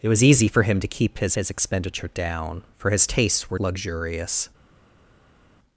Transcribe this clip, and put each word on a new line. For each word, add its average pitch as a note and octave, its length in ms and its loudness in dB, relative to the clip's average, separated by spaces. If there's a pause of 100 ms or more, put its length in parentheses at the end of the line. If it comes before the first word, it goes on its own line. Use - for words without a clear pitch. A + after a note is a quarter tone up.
It A2 80 -4
was A2 140 4
easy C3 240 8
for A#2 160 2
him G2 160 0
to F#2+ 80 -4
keep - 320 -4
his G2 160 -2
his G#2 160 -4
expenditure F#2+ 580 -4
down, E2+ 560 -6 (140)
for G2 140 -2
his G2+ 140 2
tastes - 460 0
were F#2 80 -2
luxurious. E2+ 880 -4 (1300)